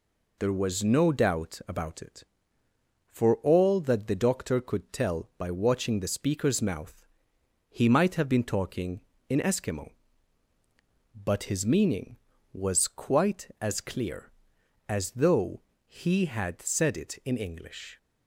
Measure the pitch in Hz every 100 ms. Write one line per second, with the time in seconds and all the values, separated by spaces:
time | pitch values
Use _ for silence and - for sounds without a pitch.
0 | _ _ _ _ 98 95 95 92 104 131
1 | 170 131 107 82 80 - - 90 80 -
2 | - - - _ _ _ _ _ _ _
3 | _ - 113 117 147 170 190 196 147 113
4 | 104 95 117 127 - 127 - 101 - -
5 | 110 82 - _ 90 90 110 127 - 104
6 | 95 - 139 147 147 120 101 82 - -
7 | _ _ _ _ _ _ _ - 117 131
8 | 180 170 139 123 117 101 92 - 90 90
9 | _ _ _ 139 190 190 - 78 - _
10 | _ _ _ _ _ _ _ _ _ _
11 | _ 107 101 101 - 95 101 175 202 107
12 | - - _ _ _ 95 95 92 - -
13 | - 135 202 196 - - 107 98 - -
14 | 101 57 - _ _ _ _ _ - 104
15 | 95 120 160 147 90 - _ _ _ -
16 | 170 185 170 113 90 87 - - 156 80
17 | - - 135 123 95 80 - - - -
18 | _ _